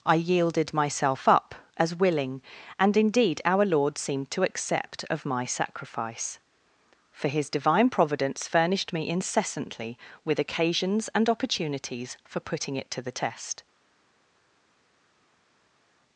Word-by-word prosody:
I 170 - +5
yielded 165 -2 +2
myself 145 -3 0
up - - +6 0.2
as 165 +1 +2
willing 150 -8 +1 0.4
and 200 +2 +5
indeed 215 -5 +4
our 190 +4 +5
Lord 150 -6 +2
seemed 135 -2 -4
to - - 0
accept - - -2
of 160 -2 -3
my 125 -2 -2
sacrifice, 115 -2 -5 0.7
for - - -3
His 150 0 -2
divine 155 - +4
providence 145 - +1
furnished 175 +3 +2
me 160 -3 -3
incessantly 155 - -3 0.3
with 155 -2 0
occasions 175 +8 +1
and 220 +2 +3
opportunities 140 - -2
for 180 - -6
putting 160 -5 -5
it 135 - -6
to 130 - -6
the 125 - -7
test. - - -5
160 Hz, 125 wpm, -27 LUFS, 140-185 Hz, 0.7 s, up